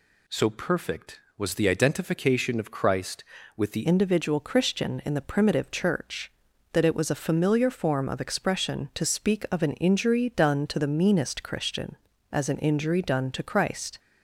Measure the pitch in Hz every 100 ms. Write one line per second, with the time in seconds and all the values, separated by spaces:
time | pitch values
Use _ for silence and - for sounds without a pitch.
0 | _ _ _ - 110 - - 175 - 80
1 | - - _ - 98 - 101 92 127 160
2 | 180 - 139 127 - 117 107 - 107 95
3 | 92 - - - - - 104 110 143 185
4 | 190 175 156 147 - 254 - - - 127
5 | 147 147 - - 214 135 - - 180 -
6 | - - - _ _ _ _ 170 160 156
7 | 156 151 - 165 185 226 254 - 165 139
8 | 135 127 131 - 185 190 - 135 139 -
9 | 160 - - 214 - 175 151 - 175 196
10 | 233 240 247 - 151 143 147 - 143 151
11 | 190 190 123 - - 147 - - - -
12 | _ _ _ 147 135 139 156 151 151 180
13 | 185 131 131 - - 208 170 - - -
14 | _ _